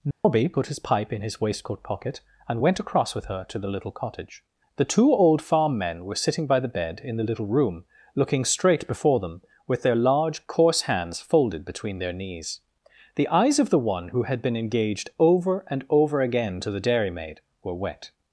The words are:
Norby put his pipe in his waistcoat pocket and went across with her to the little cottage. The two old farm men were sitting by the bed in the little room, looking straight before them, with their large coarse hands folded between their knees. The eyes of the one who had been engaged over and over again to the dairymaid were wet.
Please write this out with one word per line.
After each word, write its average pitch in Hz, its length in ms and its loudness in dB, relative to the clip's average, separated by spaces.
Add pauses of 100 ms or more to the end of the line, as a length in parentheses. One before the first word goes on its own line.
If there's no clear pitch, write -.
Norby 143 460 2
put - 160 -2
his 143 120 -8
pipe 107 340 -2
in 107 80 -6
his 107 180 -8
waistcoat 107 440 -4
pocket - 380 -8 (260)
and 117 160 -2
went 180 180 2
across - 360 -2
with - 100 -6
her 92 240 -8
to 110 100 -8
the 98 100 -6
little 98 220 -6
cottage. - 520 -10 (340)
The 139 80 4
two 262 280 4
old 160 280 6
farm 156 360 2
men 87 280 -4
were 101 100 -6
sitting 160 320 -2
by 131 140 4
the 127 80 -4
bed 85 340 -4
in 120 140 -6
the 110 80 0
little 110 220 -4
room, 101 360 0 (320)
looking 131 300 0
straight - 420 2
before 135 320 2
them, 87 220 -8 (260)
with 127 160 -2
their 120 140 4
large 143 500 0
coarse 165 360 4
hands 87 360 -4
folded 113 460 2
between 95 340 -8
their 90 140 -4
knees. 92 480 -10 (560)
The 143 100 2
eyes 247 320 4
of 262 120 2
the 175 80 6
one 92 300 -2
who 120 140 0
had 123 180 -4
been 120 160 0
engaged 110 600 -2
over 180 480 4
and 135 220 -4
over 147 320 4
again 117 400 -2
to 107 100 -6
the 98 100 -4
dairymaid 92 580 -2 (240)
were 90 120 -6
wet. 90 360 -8 (220)